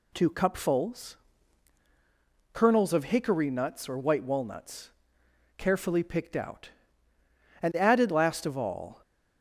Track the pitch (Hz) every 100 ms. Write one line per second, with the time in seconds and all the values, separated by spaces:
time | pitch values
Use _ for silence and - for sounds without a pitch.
0 | _ - 165 - 180 - - 131 190 -
1 | - - _ _ _ _ _ _ _ _
2 | _ _ _ _ _ - 226 220 185 165
3 | 139 240 240 170 147 127 139 - - 131
4 | 135 151 127 139 117 98 - - - _
5 | _ _ _ _ _ - 190 190 - 175
6 | 170 170 - 143 101 - - _ _ _
7 | _ _ _ _ _ - 170 170 202 247
8 | 233 156 160 - 156 135 107 87 87 -
9 | _ _ _ _